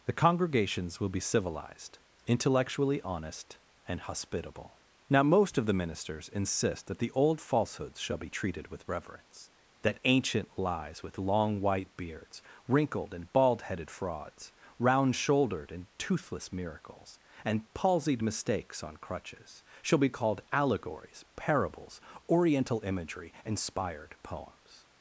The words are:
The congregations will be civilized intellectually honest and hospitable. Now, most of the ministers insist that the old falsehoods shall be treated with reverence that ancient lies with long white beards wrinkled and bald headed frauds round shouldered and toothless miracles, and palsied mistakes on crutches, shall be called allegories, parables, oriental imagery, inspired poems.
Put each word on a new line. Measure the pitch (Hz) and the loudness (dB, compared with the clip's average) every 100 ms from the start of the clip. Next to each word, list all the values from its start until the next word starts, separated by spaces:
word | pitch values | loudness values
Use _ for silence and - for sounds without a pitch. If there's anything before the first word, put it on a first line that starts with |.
The | - | -4
congregations | - 165 175 175 131 98 - 90 - | 4 4 4 2 2 2 -2 -4 -2
will | 101 | -2
be | 92 | -2
civilized | - 117 90 76 - - - - _ _ | 2 2 0 -6 -10 -16 -18 -18 _ _
intellectually | - 120 143 131 127 - 139 139 | 0 2 4 2 0 0 0 0
honest | 95 85 78 - - - _ _ - | -2 -6 -6 -12 -16 -20 _ _ -6
and | 87 | -6
hospitable. | - 87 - 85 73 - - - _ _ _ | -4 -8 -4 -6 -6 -14 -16 -20 _ _ _
Now, | 139 | 4
most | 143 185 196 - | 8 6 6 2
of | |
the | 107 98 | 2 2
ministers | 85 78 - 78 - | 0 -6 -8 -10 -6
insist | 101 98 - 107 - | -4 -2 0 0 -2
that | - - | -8 -4
the | 117 | -2
old | 131 151 160 | 2 2 2
falsehoods | - 123 101 - 69 - | 0 0 0 -6 -12 -8
shall | - 82 | -6 -6
be | 80 | -6
treated | - 101 82 73 | -4 -4 -4 -10
with | - - | -12 -6
reverence | 87 - - _ - - _ _ _ | -6 -6 -18 _ -20 -20 _ _ _
that | 107 104 | 0 2
ancient | 127 131 - 110 - - | 4 4 4 -2 -2 -4
lies | 92 85 76 80 | -2 -2 -6 -10
with | 80 - | -10 -4
long | 95 104 107 101 | 2 4 4 2
white | 98 95 92 - | 2 0 -2 -10
beards | 85 78 - - - - - | -10 -10 -16 -20 -20 -16 2
wrinkled | 139 151 107 85 | 2 2 -2 -4
and | 90 87 | -8 2
bald | 131 131 113 | 4 6 4
headed | - 90 78 | -4 -6 -6
frauds | - 92 80 - - - _ - - | -6 -6 -6 -10 -16 -20 _ -20 2
round | 120 131 135 117 | 4 6 4 2
shouldered | - 139 131 87 73 | 4 4 4 -2 -6
and | 87 90 - | -12 -12 -12
toothless | - 185 - 90 - | -2 -2 -2 -10 -6
miracles, | 90 85 76 - - - - _ - | -6 -6 -10 -18 -20 -20 -20 _ -6
and | 117 110 - | -2 -2 -2
palsied | - 190 180 151 123 | 0 2 2 2 0
mistakes | 110 - - 98 - - | 0 -2 -2 -2 -4 -12
on | 78 78 | -12 -14
crutches, | - 90 - - - - - - | -10 -10 -10 -18 -20 -20 -20 -10
shall | - 156 | 2 4
be | 139 | 4
called | - 113 101 - | 2 -2 -2 -2
allegories, | 139 143 101 87 80 - - - - | 0 2 0 -4 -12 -14 -20 -18 -6
parables, | - 143 87 - - - - - - | 0 2 2 -4 -18 -18 -20 -18 2
oriental | 170 175 139 - 113 | 4 6 4 2 -2
imagery, | 98 95 78 - 82 - | 0 -4 -4 -10 -14 -12
inspired | - 101 - - 92 76 76 - | -4 -2 -2 -2 -4 -6 -14 -18
poems. | - 80 71 - - - _ _ | -10 -10 -10 -18 -20 -20 _ _